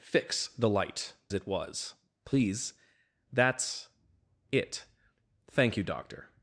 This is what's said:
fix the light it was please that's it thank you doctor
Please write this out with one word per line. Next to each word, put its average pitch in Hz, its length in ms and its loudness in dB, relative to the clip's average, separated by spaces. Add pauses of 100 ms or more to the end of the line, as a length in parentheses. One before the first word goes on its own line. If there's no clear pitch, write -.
fix - 540 -2
the 113 140 4
light - 440 0 (200)
it 98 140 -4
was - 480 -4 (300)
please 117 500 2 (580)
that's - 560 0 (640)
it - 360 -2 (600)
thank 123 300 2
you 98 80 0
doctor - 460 -8 (120)